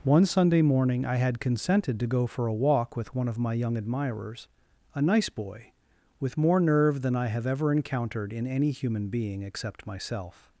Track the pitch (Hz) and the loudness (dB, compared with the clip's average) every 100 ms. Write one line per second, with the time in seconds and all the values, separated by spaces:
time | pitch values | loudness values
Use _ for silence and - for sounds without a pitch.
0 | 131 151 190 190 180 165 156 131 127 123 | 6 4 6 4 4 6 6 4 2 0
1 | 127 127 127 120 127 120 - 202 - 110 | 0 0 0 0 -2 -2 2 0 0 -2
2 | 117 123 123 - 117 110 139 135 120 - | 0 0 -2 -2 -2 0 2 2 0 -6
3 | 110 131 123 110 117 117 120 117 107 127 | -6 -4 -4 -2 -2 -2 -2 -2 -4 -4
4 | 143 107 104 117 - _ _ _ _ 143 | -4 -6 -10 -14 -20 _ _ _ _ -2
5 | 151 214 - - 98 101 - _ _ _ | 2 2 0 -6 -8 -10 -18 _ _ _
6 | _ _ 131 - 156 180 165 151 151 139 | _ _ -6 0 2 4 4 4 4 2
7 | 127 123 123 113 120 135 151 147 143 127 | -2 0 0 -2 -2 0 0 0 0 -4
8 | 117 113 104 113 127 131 147 135 127 110 | -4 -4 -6 -6 -4 0 0 0 -2 -2
9 | 101 120 107 98 98 - 107 - - 95 | -2 -4 -4 -6 -8 -8 -10 -10 -12 -10
10 | - 110 90 - _ _ | -8 -8 -8 -16 _ _